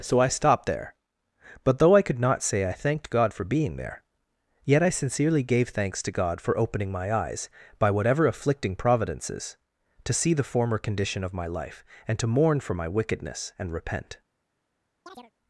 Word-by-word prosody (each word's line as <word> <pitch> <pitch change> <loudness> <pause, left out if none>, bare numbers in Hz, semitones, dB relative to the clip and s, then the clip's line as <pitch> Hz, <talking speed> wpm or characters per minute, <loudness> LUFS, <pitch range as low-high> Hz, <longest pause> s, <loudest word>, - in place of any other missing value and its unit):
So 125 - +2
I 130 +1 +5
stopped - - +3
there; - - -5 0.7
but 130 -1 +3
though 165 +7 +8
I 200 - +9
could 135 - -3
not 125 +2 +2
say 100 -4 0
I 90 - -3
thanked 145 +1 -3
God 115 -3 +3
for - - -6
being 150 - -1
there, 65 - -10 0.6
yet 145 +3 +5
I 180 - +5
sincerely 145 0 +1
gave 125 -1 +1
thanks 100 -3 -3
to - - -4
God 85 0 -2
for - - -1
opening 105 -3 -2
my 95 +3 -4
eyes, 105 -7 -3 0.3
by 105 -2 +3
whatever 120 +10 +3
afflicting 140 -11 -1
providences, 105 - -1 0.5
to - - -2
see 165 +7 +3
the 140 -6 -2
former 120 -3 0
condition 100 -2 -3
of 95 +1 -7
my 85 -2 -6
life, 85 0 -9 0.2
and 110 - -1
to 115 - -1
mourn 145 +5 +3
for - - -5
my 85 -2 -5
wickedness, 110 +6 -4
and - - -7
repent. - - -8
115 Hz, 180 wpm, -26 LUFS, 100-140 Hz, 0.7 s, I